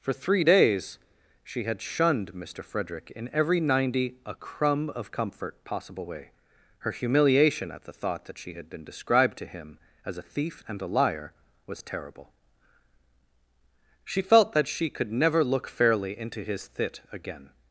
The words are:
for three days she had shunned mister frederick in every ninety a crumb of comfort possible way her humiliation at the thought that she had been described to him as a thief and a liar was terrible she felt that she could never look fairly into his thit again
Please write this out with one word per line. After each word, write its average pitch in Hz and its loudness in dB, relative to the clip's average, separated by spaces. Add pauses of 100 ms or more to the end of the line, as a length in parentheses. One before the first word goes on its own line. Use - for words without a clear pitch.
for 135 -2
three 190 0
days 147 6 (460)
she - -6
had 110 -4
shunned 139 0
mister - -12
frederick 87 -6
in 117 -8
every 160 0
ninety 131 0 (100)
a 104 -8
crumb 147 -2
of 113 -8
comfort 98 -6
possible 92 -8
way 78 -12 (480)
her 113 -2
humiliation 135 4
at 78 -14
the - -14
thought 87 -4
that - -14
she - -12
had 80 -12
been 80 -10
described 120 2
to 82 -8
him 78 -14 (260)
as 90 -6
a - -14
thief 151 -6
and 101 -8
a 92 -6
liar 90 0 (320)
was 98 -10
terrible 71 -10 (1800)
she - -2
felt 220 6
that 151 2
she - -4
could 110 -4
never 151 2
look 127 0
fairly 107 2
into 113 -8
his 101 -4
thit - -4 (100)
again 80 -10 (180)